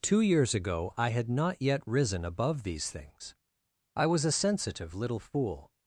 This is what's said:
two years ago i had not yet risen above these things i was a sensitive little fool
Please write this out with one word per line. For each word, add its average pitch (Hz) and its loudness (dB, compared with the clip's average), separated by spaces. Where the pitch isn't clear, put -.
two 208 4
years 165 4
ago 90 -2
i 117 0
had 117 -2
not 156 -2
yet 139 0
risen 104 0
above 117 -2
these 85 -4
things - -14
i 143 4
was 160 2
a 160 4
sensitive 143 -2
little 113 -2
fool 101 -4